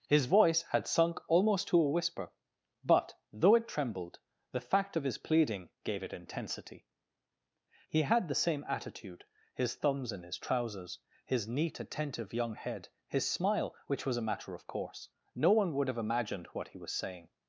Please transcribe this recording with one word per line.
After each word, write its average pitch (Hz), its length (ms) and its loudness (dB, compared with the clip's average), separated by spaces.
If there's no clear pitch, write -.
His 151 180 4
voice 165 380 4
had - 240 0
sunk 170 320 2
almost 190 400 4
to 175 100 6
a 151 100 4
whisper, 147 420 -2
but, 135 320 2
though 160 240 6
it 226 120 0
trembled, 95 520 -4
the 123 100 -2
fact - 360 0
of 143 60 0
his 131 140 -2
pleading 120 520 0
gave 101 200 -2
it 92 100 -6
intensity. - 720 -10
He 151 160 2
had 190 240 2
the 143 80 -2
same 147 320 0
attitude, 107 580 -8
his 127 220 -2
thumbs 135 360 0
in 90 120 -8
his 87 140 -10
trousers, 107 640 -4
his 113 220 -2
neat 143 320 -2
attentive 123 540 -6
young 117 220 -2
head, 107 340 -8
his - 220 -2
smile, 175 460 -2
which 135 180 -4
was 127 120 0
a 113 100 -2
matter 101 260 -4
of - 140 -10
course; - 420 -8
no 147 180 4
one 202 220 2
would 135 140 0
have 123 100 -2
imagined 110 500 -2
what - 220 -6
he - 80 -16
was 87 160 -8
saying. 90 360 -8